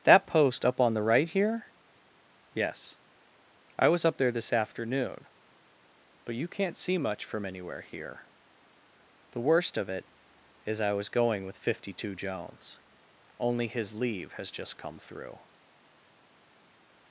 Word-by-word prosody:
"That 195 - +11
post 145 -8 +4
up 125 +1 +3
on 120 -2 +5
the 105 - +1
right 115 +9 +5
here? 210 +6 +1 0.9
Yes, - - -3 0.8
I - - +6
was 175 -1 +4
up 165 - +3
there 130 -2 +3
this 115 -1 -2
afternoon, 115 +3 -1 1.0
but 120 - -6
you 140 +8 -3
can't 190 -1 -3
see 185 0 +1
much 140 -10 -2
from 105 -2 -5
anywhere 95 -2 -8
here. - - -11 1.1
The 120 - -4
worst 165 +7 +4
of 95 - -2
it 95 0 -5 0.6
is 110 0 -2
I 105 -1 +2
was 100 0 -2
going 115 -5 +2
with 95 - -11
fifty 100 - -3
two 100 +2 -6
Jones; 95 -3 -8 0.6
only 120 -1 +1
his 110 -3 -4
leave 110 -4 -3
has - - -6
just - - -5
come - - -11
through. - - -13
120 Hz, 145 wpm, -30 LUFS, 105-145 Hz, 1.1 s, That